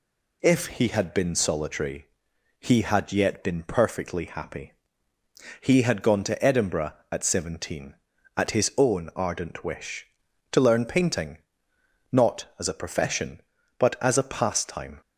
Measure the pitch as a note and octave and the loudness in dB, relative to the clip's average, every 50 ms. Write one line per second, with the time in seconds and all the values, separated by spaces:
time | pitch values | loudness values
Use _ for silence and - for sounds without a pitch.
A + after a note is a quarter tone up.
0 | _ _ _ _ _ _ _ _ - E3+ E3+ E3 - - - - B2 G#2 G#2 A2 | _ _ _ _ _ _ _ _ 4 4 4 4 0 -10 -2 0 0 2 2 0
1 | F#2+ E2 - G2+ F2+ F2 E2+ - - - E2 D2+ D2+ C#2+ - - D2+ C#2 C#2 C#2+ | -2 0 0 -2 0 0 0 0 0 0 0 -2 -4 -6 -4 -4 -4 -4 -6 -10
2 | - _ _ _ _ _ _ _ _ _ _ _ - - C3 A2+ G2+ - G#2 G2 | -16 _ _ _ _ _ _ _ _ _ _ _ 0 2 2 2 4 2 0 0
3 | F#2 - F#2+ G2+ G2 F#2+ - - _ F#2+ F2 E2+ - - - - A2 - - - | 0 0 0 2 2 2 0 -2 _ -4 -4 -4 -6 -2 2 2 2 2 0 -8
4 | - - - F2 D#2+ - - D#2 D2 C#2 - C#2+ C2+ - _ _ _ _ _ _ | -10 -6 -6 -6 -6 -6 -10 -12 -12 -10 -12 -14 -14 -14 _ _ _ _ _ _
5 | _ _ _ _ _ _ _ - - - - - - - C3 C3 A#2 B2 A#2 G2 | _ _ _ _ _ _ _ -20 -20 -20 -20 -6 2 4 4 6 6 4 0 2
6 | - A#2 G#2 G2+ F#2+ - G#2+ - - C3+ C3 B2+ G#2 F2+ E2+ E2 D2+ D2+ - _ | 2 2 2 2 2 -4 -2 2 2 2 4 4 0 0 -2 -4 -4 -6 -8 _
7 | _ _ - D#2+ - - - F#2+ D#2 E2 E2+ E2+ - - F2 D2 C#2 C2+ - _ | _ _ -8 -4 -2 0 -2 -2 -2 -4 -10 -10 -10 -10 -10 -12 -12 -16 -20 _
8 | _ _ _ _ _ _ _ - F#2 - - A2 G2 - - - C#3 B2+ G2+ F2+ | _ _ _ _ _ _ _ -4 -4 0 0 0 0 0 2 2 2 2 2 -2
9 | E2 D#2+ _ - F#2 F2 F2 - F2 D#2+ - - - E2+ D#2+ - - - - - | -4 -10 _ -4 -4 -4 -4 -6 -8 -10 -10 -10 -8 -8 -8 -8 -10 -12 -14 -14
10 | - _ _ _ _ _ _ _ _ _ - D3 C3 A#2+ A2+ A#2 A#2+ A#2 - F3+ | -16 _ _ _ _ _ _ _ _ _ 2 4 6 6 4 4 0 0 0 0
11 | F3+ E3 - - D#2+ D2+ D2 - _ _ _ _ _ _ _ _ _ _ _ _ | 0 0 -2 -4 -6 -8 -10 -18 _ _ _ _ _ _ _ _ _ _ _ _
12 | _ _ - B2+ A#2+ A2 - - - - _ - - F#2 F2 - - E2+ - - | _ _ 4 4 4 4 2 -4 -16 -18 _ -6 -6 -6 -6 -6 -10 -4 -2 -2
13 | E2 - - - - C2 - - _ _ _ _ _ _ _ _ B2+ A#2+ - - | -2 0 -2 -6 -6 -8 -10 -18 _ _ _ _ _ _ _ _ 2 2 2 2
14 | - C3 B2 C3 B2+ - - - A#2+ G#2 - - - - - - C#2+ C#2+ C#2+ D2+ | 0 2 2 2 0 -2 -2 -2 -2 0 0 -4 -6 -6 -10 -12 -12 -12 -14 -20
15 | _ _ _ | _ _ _